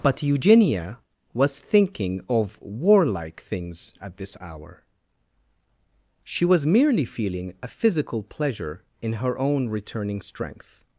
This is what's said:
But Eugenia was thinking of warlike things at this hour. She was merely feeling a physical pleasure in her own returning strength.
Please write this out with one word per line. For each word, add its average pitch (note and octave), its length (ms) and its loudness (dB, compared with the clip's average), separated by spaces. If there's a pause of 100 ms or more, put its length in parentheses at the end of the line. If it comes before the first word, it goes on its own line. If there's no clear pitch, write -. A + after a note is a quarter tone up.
But C#3 200 0
Eugenia C#3+ 720 4 (340)
was C3+ 280 0
thinking G#2 680 0
of A2 320 0
warlike A2+ 800 0
things F2 600 -8
at F#2+ 160 -12
this - 240 -10
hour. D#2+ 420 -14 (1400)
She - 200 -4
was F3 220 4
merely G#3+ 400 4
feeling F#2 560 -4
a - 60 -10
physical D#3 560 -2
pleasure G2+ 600 -6 (180)
in A2+ 120 -2
her A#2+ 240 -4
own C3+ 320 0
returning G#2 520 -4
strength. - 600 -12 (140)